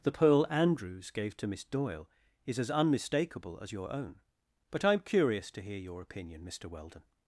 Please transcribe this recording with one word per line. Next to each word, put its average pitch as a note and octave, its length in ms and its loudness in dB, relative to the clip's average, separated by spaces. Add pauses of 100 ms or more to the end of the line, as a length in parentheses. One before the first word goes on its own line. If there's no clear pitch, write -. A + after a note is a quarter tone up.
"The C#3+ 80 2
pearl D3 400 6
Andrews D3 640 2
gave G#2 260 -4
to A2 120 -4
Miss G2 160 -6
Doyle G#2 440 -4 (380)
is A#2 100 -4
as B2 140 -2
unmistakable D3 880 0
as G#2 120 -10
your F#2+ 180 -6
own. C3 300 -8 (500)
But E3 140 -4
I G3+ 80 6
am G#3 80 2
curious B2 500 2
to G2+ 120 -12
hear G2+ 160 -10
your F2+ 220 -10
opinion, E2+ 440 -12
Mister F2+ 240 -12
Weldon." D#2+ 340 -12 (240)